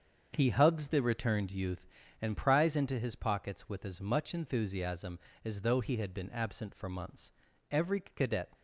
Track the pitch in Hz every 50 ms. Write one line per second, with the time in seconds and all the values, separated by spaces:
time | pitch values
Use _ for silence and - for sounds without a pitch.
0 | _ _ _ _ _ _ - - 135 123 95 117 143 165 165 156 147 - - 147
1 | 120 120 113 - - 120 107 104 101 92 98 95 95 92 90 - - - - -
2 | - - - - - 110 104 - - 139 135 143 160 165 139 151 143 127 135 117
3 | 110 120 107 - - 117 104 98 - 101 98 - - - 101 92 - 101 90 -
4 | 98 101 117 147 - - - 170 160 - - 117 110 98 98 92 90 90 90 85
5 | - 92 90 - - - - - - 113 104 101 95 117 123 131 110 - 127 110
6 | 107 95 90 98 90 - - 117 113 107 - - 110 101 - - - 95 92 92
7 | 87 - - - - - _ _ _ _ _ _ _ _ 143 147 170 180 196 202
8 | - - _ - 139 120 110 92 90 - - _